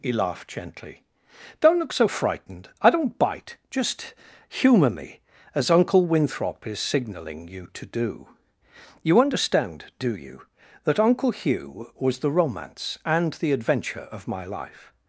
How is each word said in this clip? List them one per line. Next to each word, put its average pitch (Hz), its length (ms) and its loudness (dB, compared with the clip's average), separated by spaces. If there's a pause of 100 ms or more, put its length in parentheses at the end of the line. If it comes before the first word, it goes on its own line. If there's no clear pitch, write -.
He 131 100 -4
laughed 95 360 -2
gently. - 560 -14 (560)
"Don't 349 200 6
look 320 140 -6
so 226 140 4
frightened. 90 640 -4 (120)
I - 80 8
don't 320 280 -2
bite. - 380 0 (140)
Just - 440 -6 (340)
humour 202 420 6
me, 78 300 -10 (340)
as 139 160 0
Uncle 180 360 6
Winthrop 151 600 0
is 107 140 -8
signalling 85 680 -6
you 90 260 -12
to - 120 -12
do. 101 420 -6 (760)
You 170 180 4
understand, 131 800 -2
do 120 180 -4
you, 65 300 -16 (380)
that 151 160 0
Uncle 240 320 2
Hugh 90 640 -4
was 131 240 -2
the 147 100 -2
romance 135 760 -2
and 165 300 0
the 151 180 -2
adventure 127 600 -2
of 107 160 -12
my 92 180 -6
life? 90 460 -12 (160)